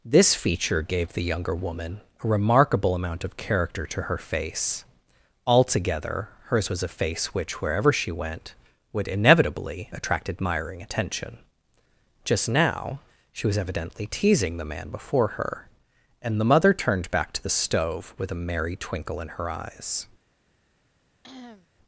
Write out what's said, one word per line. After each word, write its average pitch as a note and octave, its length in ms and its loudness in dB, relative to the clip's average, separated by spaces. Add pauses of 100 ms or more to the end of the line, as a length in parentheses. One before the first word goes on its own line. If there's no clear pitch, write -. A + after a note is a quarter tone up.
This D3+ 300 6
feature E2+ 480 0
gave E2+ 320 -2
the F2+ 80 -4
younger F2 320 -2
woman F2 480 -6 (220)
a A#2 40 0
remarkable G#2+ 680 4
amount F2 280 -4
of - 140 -8
character E2+ 480 -2
to - 180 -6
her - 140 -2
face. - 680 -4 (600)
Altogether F2+ 840 2 (180)
hers A2+ 220 2
was F#2 140 -2
a F2 40 -2
face - 480 -4
which, - 260 -4
wherever F#2 300 2
she - 220 -4
went, D#2+ 420 -8 (380)
would G#2 160 -2
inevitably F#2+ 800 4
attract - 380 -2
admiring F2 540 -4
attention. - 560 -6 (880)
Just - 220 2
now C#3 520 0 (340)
she - 140 -4
was G2 100 2
evidently F2 480 -4
teasing G#2 540 2
the D#2 60 -6
man E2 260 -8
before A2+ 380 0
her, - 380 -6 (540)
and A2 180 0
the A2 120 4
mother F3 240 8
turned F#2 340 0
back D#2 240 -2
to - 100 -8
the - 60 -4
stove E2+ 680 -2
with - 120 -4
a F2 120 -4
merry E2+ 340 -2
twinkle E2 420 -6
in E2 100 -8
her E2+ 200 -6
eyes. - 600 -8 (1800)